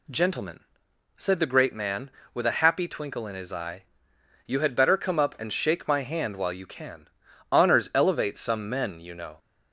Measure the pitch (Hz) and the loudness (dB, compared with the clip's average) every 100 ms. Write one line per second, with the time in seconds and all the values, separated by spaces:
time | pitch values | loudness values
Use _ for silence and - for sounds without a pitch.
0 | - 123 180 143 95 78 _ _ _ _ | -8 0 0 0 -8 -12 _ _ _ _
1 | _ _ - 185 139 131 131 107 101 101 | _ _ -2 0 4 4 4 0 -2 -2
2 | 139 - - 123 117 - 160 165 170 - | -6 -16 -10 -2 0 4 4 4 -6 -4
3 | 147 131 107 95 90 90 85 92 _ _ | -6 -6 -6 -6 -6 -6 -6 -10 _ _
4 | _ _ _ _ - 135 151 123 135 185 | _ _ _ _ -4 0 0 2 4 2
5 | - 165 143 - 110 - 156 170 - 143 | 0 0 0 -2 -6 -2 0 0 0 -2
6 | 127 160 120 95 90 92 95 - 147 80 | 0 -4 -4 -2 -2 -4 -10 -12 -12 -14
7 | 76 _ _ - _ 139 185 131 110 131 | -20 _ _ -20 _ 4 6 4 4 2
8 | 165 139 104 - - 110 104 131 117 82 | 2 2 -2 -2 -2 -2 -2 -2 -2 -4
9 | 85 87 82 78 _ _ _ | -12 -10 -10 -12 _ _ _